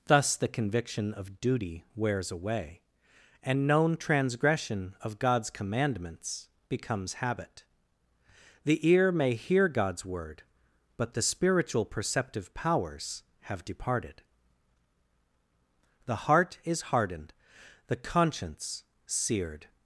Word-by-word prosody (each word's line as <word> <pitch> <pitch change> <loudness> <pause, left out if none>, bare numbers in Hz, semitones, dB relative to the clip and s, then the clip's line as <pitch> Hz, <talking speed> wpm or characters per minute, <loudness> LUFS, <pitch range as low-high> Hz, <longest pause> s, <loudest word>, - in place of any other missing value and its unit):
Thus 145 -1 +7
the - - 0
conviction 115 -2 -2
of 100 -1 -13
duty 95 -10 -1
wears 105 -4 -1
away, 95 -1 -5 0.6
and 135 +1 +1
known 160 +2 +5
transgression 130 - +1
of 110 -2 -8
God's 125 -4 +2
commandments 100 - -3 0.2
becomes 95 -1 -4
habit. 120 -3 -5 1.0
The 155 +2 +3
ear 185 +2 +8
may 135 -8 +2
hear 185 - +4
God's 100 - -1
word, 85 -4 -9 0.5
but - - -3
the - - -2
spiritual 170 - +3
perceptive 110 -2 -3
powers 115 - -2 0.2
have - - -9
departed. - - -4 1.8
The - - -4
heart 165 +5 +6
is 165 0 -1
hardened, 90 - -1 0.5
the - - 0
conscience 150 - -1 0.2
seared. 80 -5 -1
120 Hz, 105 wpm, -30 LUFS, 95-150 Hz, 1.8 s, ear